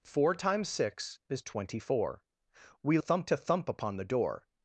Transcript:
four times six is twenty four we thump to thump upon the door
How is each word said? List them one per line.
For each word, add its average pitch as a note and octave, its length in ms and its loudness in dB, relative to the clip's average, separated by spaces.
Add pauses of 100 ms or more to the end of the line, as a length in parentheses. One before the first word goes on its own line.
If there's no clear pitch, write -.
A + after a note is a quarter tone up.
four D3+ 300 2
times F#3+ 340 0
six - 520 -4 (100)
is C3+ 140 -6
twenty G#2 340 -6
four G#2+ 480 -2 (580)
we D#3 160 4
thump E3+ 320 2
to D3+ 100 4
thump E3+ 320 0
upon G2+ 280 -4
the F#2+ 80 -4
door F#2+ 420 0 (180)